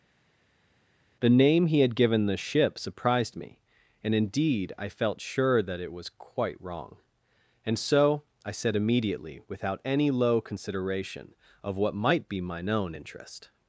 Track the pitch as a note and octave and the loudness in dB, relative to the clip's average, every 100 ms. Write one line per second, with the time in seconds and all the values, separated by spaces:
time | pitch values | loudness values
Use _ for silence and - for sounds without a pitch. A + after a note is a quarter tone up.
0 | _ _ _ _ _ _ _ _ _ _ | _ _ _ _ _ _ _ _ _ _
1 | _ _ A#2+ B2 C#3 E3 F3 D3+ C3 A#2 | _ _ 6 8 8 6 4 4 4 4
2 | A#2 A2 G2+ F#2+ - D3 B2 - - - | 4 4 2 0 0 0 0 -2 -12 -2
3 | B2+ B2 A#2 - - - _ _ _ _ | 0 0 -2 -8 -16 -18 _ _ _ _
4 | G#2+ A2 G#2+ C#3 D#3 A#2 F2+ - G2+ - | 0 0 0 0 0 0 -4 -8 -10 -2
5 | A2 - - - C3 B2 F#2+ F2+ F2 E2+ | -2 -2 -6 -2 2 2 0 -6 -8 -10
6 | E2 _ - - G#2+ - F#2 E2+ C2 - | -14 _ -10 -4 -4 -6 -10 -10 -12 -18
7 | _ _ _ _ _ _ - A2+ - C#3+ | _ _ _ _ _ _ -4 -4 2 4
8 | D3 D3 _ _ G2+ G2+ A#2 G#2 G#2+ B2 | 4 2 _ _ -12 -4 -2 0 2 2
9 | G#2+ D2 D#2 D2+ _ F#2 G2 G2 C3 C#3 | 0 -6 -10 -16 _ -8 -6 -6 -4 0
10 | D3 B2+ A#2+ A#2 - G#2 - F#2+ F#2+ F#2+ | 0 2 2 2 -2 -10 -6 -6 -4 -4
11 | F#2+ - - _ _ _ G2+ F#2+ G2+ F2+ | -6 -12 -18 _ _ _ -8 -2 -2 0
12 | A#2+ D#3+ - G2 F2+ E2+ F#2 A2 F2+ D#2 | 0 0 -2 -6 -6 -6 -2 -2 -2 -8
13 | D2 - - - - _ | -14 -16 -18 -18 -20 _